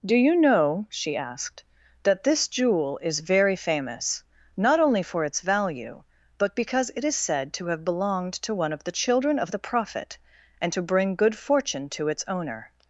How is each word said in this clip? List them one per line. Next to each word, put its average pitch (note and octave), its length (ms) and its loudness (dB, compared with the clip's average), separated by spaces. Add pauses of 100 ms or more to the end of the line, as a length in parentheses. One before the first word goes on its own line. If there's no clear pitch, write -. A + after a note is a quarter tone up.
"Do G3+ 120 4
you C4 200 6
know," G#3 540 4
she - 260 -6
asked, B2 480 -8 (380)
"that F#3+ 220 2
this D4+ 240 2
jewel E3+ 560 0
is D#3 160 -2
very F#3+ 360 2
famous, C#3+ 680 -4 (320)
not B3+ 240 4
only C4 240 4
for E3 220 -2
its - 160 -4
value, F3 600 -2 (340)
but G3+ 180 0
because B3 400 -2
it A#3+ 80 -4
is D4 140 0
said C#3+ 380 -2
to F3+ 100 -8
have E3 180 -4
belonged F3+ 520 -2
to - 200 -6
one E3 160 0
of D3+ 140 -8
the F3 80 -4
children C4 460 0
of - 120 -4
the G3+ 80 -4
prophet, - 580 -4 (440)
and E3+ 100 0
to F#3 100 -2
bring F#3 340 2
good G#3+ 220 2
fortune C4 500 -2
to D3+ 220 -2
its - 180 -4
owner?" D3+ 440 -6 (180)